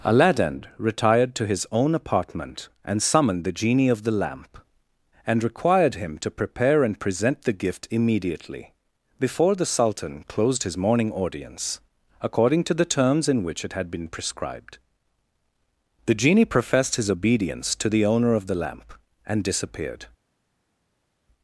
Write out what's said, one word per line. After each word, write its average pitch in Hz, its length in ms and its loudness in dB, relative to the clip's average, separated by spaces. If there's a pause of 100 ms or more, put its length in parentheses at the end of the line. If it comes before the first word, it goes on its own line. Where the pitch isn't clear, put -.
Aladdin 107 600 2 (140)
retired 117 560 2
to 117 100 -4
his 98 260 -2
own 135 220 2
apartment 87 760 -4 (140)
and 107 200 -4
summoned 104 400 2
the 90 80 -4
genie 123 380 2
of 113 140 0
the 113 80 -2
lamp, 87 460 -6 (680)
and 113 160 0
required 170 500 2
him 87 240 -8
to - 140 -6
prepare 135 520 0
and 107 160 -2
present 104 440 -2
the 123 100 0
gift 92 380 -4
immediately, 92 840 -2 (460)
before 160 340 2
the 180 120 -2
sultan 85 600 -2
closed 120 360 0
his 87 120 -4
morning 110 360 2
audience, 73 720 -6 (380)
according 127 440 2
to 175 100 -4
the 165 160 0
terms 139 400 2
in 123 140 2
which 82 200 -6
it 98 100 -10
had 90 180 -6
been 85 160 -8
prescribed. - 720 -10 (1300)
The 113 80 4
genie 165 300 6
professed 131 500 2
his 101 160 0
obedience 90 640 0
to - 120 -4
the 107 160 2
owner 117 300 4
of 101 140 0
the 98 80 -2
lamp, 80 400 -8 (320)
and 107 160 -2
disappeared. - 640 -6 (1400)